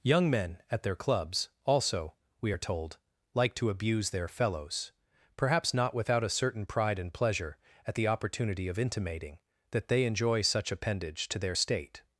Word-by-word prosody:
Young 160 +5 +6
men 90 -8 -1
at - - -1
their - - -1
clubs, 85 +3 0
also, 80 0 +2 0.3
we - - 0
are - - 0
told, 80 -1 -5 0.4
like 125 -1 +4
to 120 - 0
abuse 105 -1 0
their 90 -3 -3
"fellows," 75 -1 -2 0.4
perhaps 160 +1 +3
not 125 0 +2
without 120 0 +2
a 110 - +1
certain 115 -5 0
pride 105 -3 0
and 90 -1 -8
pleasure 110 -7 -1 0.3
at - - -6
the 115 -1 +2
opportunity 105 -3 -1
of 90 - -5
intimating 95 -11 -3 0.3
that - - -1
they 125 +1 +5
enjoy 115 0 +2
such 105 +1 +3
appendage 95 -5 -3
to - - -2
their 90 -2 -2
state. - - 0
110 Hz, 170 wpm, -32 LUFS, 90-120 Hz, 0.4 s, Young